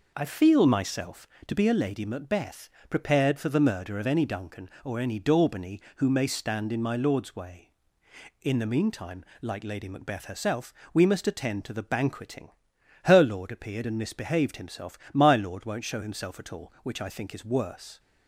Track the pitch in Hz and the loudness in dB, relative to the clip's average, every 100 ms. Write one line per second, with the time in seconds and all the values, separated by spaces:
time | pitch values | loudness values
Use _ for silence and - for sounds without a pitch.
0 | _ - 147 - 311 302 156 104 95 - | _ -8 -8 4 6 8 8 6 0 -6
1 | 87 - - - - 151 214 226 101 98 | -10 -14 -20 -20 -4 0 2 2 0 -4
2 | 104 127 143 208 104 - - _ _ 156 | -6 -6 -2 -4 -4 -12 -20 _ _ -6
3 | - 143 139 139 156 147 143 92 92 104 | 2 4 4 2 0 4 4 2 -6 -4
4 | 107 156 127 95 92 - 92 - 135 117 | 0 0 0 -2 -8 -14 -16 -14 -8 -4
5 | 123 107 95 160 156 101 90 101 - - | -4 -2 2 4 4 0 -10 -12 -16 -2
6 | 135 131 139 - - 107 107 117 113 120 | 2 2 0 -2 -4 -4 -2 -2 -2 0
7 | 143 139 - - 90 90 _ _ _ _ | 2 0 -2 -14 -14 -16 _ _ _ _
8 | _ - - _ 147 127 110 123 214 - | _ -20 -20 _ -2 0 0 0 0 -4
9 | 87 90 - - 117 110 104 104 98 95 | -12 -12 -16 -10 -8 -6 -6 -8 -8 -10
10 | - 98 - 98 208 127 - _ - 160 | -10 -10 -10 -6 -4 -4 -6 _ -2 4
11 | 180 196 - - 127 101 - 107 107 113 | 4 4 -2 -4 -4 -4 -6 -10 -4 0
12 | 135 - 104 - - _ _ _ _ _ | 0 -4 -16 -16 -20 _ _ _ _ _
13 | - 185 135 98 92 120 - 101 120 110 | 8 8 8 0 -8 -12 -8 -6 -4 -4
14 | 110 - - 165 143 - 90 - 90 - | -6 -8 -4 0 -2 -4 -16 -14 -14 -16
15 | - 139 147 127 98 95 113 107 - 113 | -4 4 6 6 0 -8 -8 -8 -6 -8
16 | 107 107 92 - - 85 85 _ 127 - | -8 -8 -10 -12 -14 -14 -14 _ -10 -8
17 | 101 - 101 - 107 131 92 - - - | -8 -8 -10 -10 -4 -2 -2 -10 -18 -20
18 | _ _ | _ _